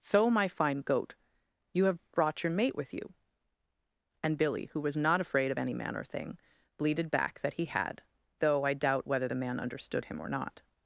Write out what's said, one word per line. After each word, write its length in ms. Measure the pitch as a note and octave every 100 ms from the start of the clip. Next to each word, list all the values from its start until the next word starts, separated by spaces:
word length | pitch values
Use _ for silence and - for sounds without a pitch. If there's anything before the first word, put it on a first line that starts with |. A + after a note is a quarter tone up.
"So 280 | - G3+ A#3
my 160 | A3+ G3
fine 340 | - D3+ C#3
goat, 320 | - C3 - - _ _ _ _ _
you 100 | F3+
have 140 | F#3+ F3 _
brought 320 | - D#3 -
your 80 | E3+
mate 240 | E3+ B3+
with 160 | - C#3
you?" 220 | - - - _ _ _ _ _ _ _ _ _ _
And 140 | D#3 D3+
Billy 280 | D#3 - -
who 80 | D#3
was 160 | D3 C#3+
not 240 | D3+ F3+
afraid 300 | E3+ C#3 C3+
of 80 | C3
any 160 | B2+
man 240 | A#2+ A2+ -
or 80 |
thing, 340 | - - D2+ - _ _ _ -
bleated 340 | D3+ D3+ E3
back 300 | C#3 C3+ -
that 140 | C#3+
he 100 | -
had, 380 | E3 - F2 - _ _ _ _
though 240 | D3+ C#3+
I 120 | C#3
doubt 320 | C#3 C#3 C3+ -
whether 200 | C3+
the 100 | B2+
man 240 | C3 B2+ B2
understood 460 | B2 - - -
him 160 | - -
or 80 | D#2+
not. 320 | C3+ - - _ _